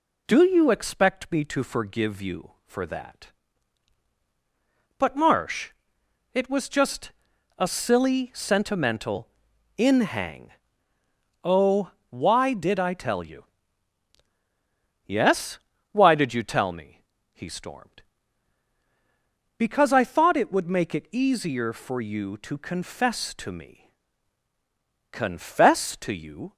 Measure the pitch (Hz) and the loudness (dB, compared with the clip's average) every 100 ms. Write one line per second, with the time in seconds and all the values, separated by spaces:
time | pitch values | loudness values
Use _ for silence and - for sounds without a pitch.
0 | _ _ - 233 359 359 302 202 - - | _ _ 2 6 6 6 4 2 -4 2
1 | 190 - - 165 147 - 123 123 104 113 | 0 0 -4 -4 -2 -4 -2 -4 -4 -2
2 | 110 98 95 85 - _ _ - 87 80 | -2 -2 -8 -8 -12 _ _ -8 -6 -8
3 | 60 _ - _ _ _ _ _ _ _ | -10 _ -20 _ _ _ _ _ _ _
4 | _ _ _ _ _ _ _ _ _ _ | _ _ _ _ _ _ _ _ _ _
5 | 262 277 320 110 76 - - _ _ _ | -2 2 4 4 0 -10 -12 _ _ _
6 | _ _ _ 254 254 269 - 285 277 - | _ _ _ -6 -4 -6 -2 0 0 -2
7 | - _ _ _ _ - 180 - - 240 | -16 _ _ _ _ -4 -4 -4 2 2
8 | 262 262 247 - - 196 208 196 127 110 | 4 0 -4 -10 0 0 0 -2 -2 -2
9 | 123 98 - _ _ _ _ - 247 262 | -4 -6 -8 _ _ _ _ 0 4 4
10 | 208 110 87 67 57 _ _ _ _ _ | 2 -4 -6 -10 -20 _ _ _ _ _
11 | _ _ _ _ 170 185 196 196 185 _ | _ _ _ _ 0 2 4 2 -2 _
12 | _ 123 160 240 262 226 160 196 180 180 | _ -2 2 2 0 -2 -2 -2 -4 -4
13 | 127 95 80 73 _ _ _ _ _ _ | -4 -6 -8 -18 _ _ _ _ _ _
14 | _ _ _ _ _ _ _ _ _ _ | _ _ _ _ _ _ _ _ _ _
15 | - 101 175 339 - - _ _ _ 208 | -6 0 2 0 -6 -16 _ _ _ 6
16 | 185 156 135 120 107 143 98 85 71 _ | 6 6 0 -2 -2 -2 -2 -6 -16 _
17 | _ _ _ _ 87 - - 67 - _ | _ _ _ _ -16 -14 -14 -18 -20 _
18 | _ _ _ _ _ _ _ _ _ _ | _ _ _ _ _ _ _ _ _ _
19 | _ _ _ _ _ _ 226 - 285 269 | _ _ _ _ _ _ -2 2 4 4
20 | 240 - 339 339 208 190 170 185 165 156 | 4 4 4 2 0 -2 0 -2 -2 -4
21 | - 233 269 240 175 127 117 113 - 127 | -6 -4 -2 -2 -4 -4 -4 -6 -8 -6
22 | 107 107 98 104 - 147 - 180 175 - | -4 -6 -6 -8 -10 -10 -6 -8 -8 -2
23 | 247 - - - - 87 67 - _ _ | -2 -2 -10 -10 -10 -10 -14 -20 _ _
24 | _ _ _ _ _ _ _ _ _ _ | _ _ _ _ _ _ _ _ _ _
25 | _ - 104 85 - - 185 320 - - | _ -8 -6 -6 -10 4 6 6 -4 -10
26 | - 92 78 76 170 | -8 -8 -10 -14 -14